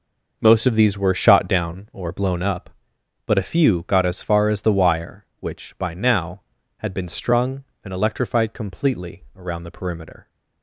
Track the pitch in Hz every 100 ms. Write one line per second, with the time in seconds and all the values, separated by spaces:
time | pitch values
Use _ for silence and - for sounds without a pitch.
0 | _ _ _ _ 113 113 127 110 107 98
1 | 95 95 - 101 - 92 85 87 101 107
2 | 87 85 98 87 95 90 - _ _ _
3 | _ _ - 98 95 165 147 87 - 95
4 | 90 87 - 104 107 107 110 98 92 82
5 | 85 104 _ _ 95 - - _ 90 87
6 | 123 104 85 95 _ _ _ _ 104 95
7 | 90 - - 120 127 135 - _ 101 95
8 | 107 - 120 120 113 - 104 - 139 127
9 | 90 85 - 92 90 85 85 - 90 82
10 | 80 - _ _ _ _